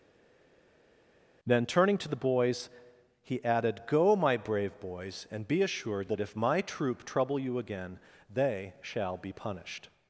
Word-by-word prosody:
Then, 120 0 +5
turning 185 +9 +5
to 170 - -6
the 145 - -3
boys, 125 -1 +1 0.5
he 125 0 -5
added: 115 -1 +2
"Go, 170 +9 +6
my 150 -9 +4
brave 105 -2 -2
boys, 90 -1 -9
and 105 0 -8
be 160 - +3
assured 105 - -2
that 110 - -1
if 105 0 -5
my 115 - +2
troop 150 -11 -3
trouble 135 +1 0
you 130 -2 -2
again 95 -5 -7 0.3
they 110 -8 0
shall 90 -2 -4
be 95 +1 -9
punished." - - -9
120 Hz, 150 wpm, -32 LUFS, 100-135 Hz, 0.5 s, Go